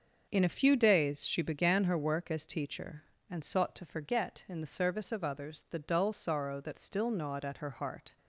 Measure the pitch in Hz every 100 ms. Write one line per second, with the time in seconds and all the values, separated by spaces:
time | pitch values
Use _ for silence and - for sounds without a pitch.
0 | _ _ _ 196 180 - 269 269 220 185
1 | 143 143 - - 156 - 175 190 185 175
2 | 147 160 - 160 - 160 143 - - 147
3 | _ _ _ 175 - 190 180 - 175 160
4 | 147 240 185 - - 170 156 - 180 190
5 | 202 214 165 139 143 160 - 165 143 170
6 | 202 214 - 151 143 139 147 - - 196
7 | 233 208 147 139 139 139 147 - 135 -
8 | - _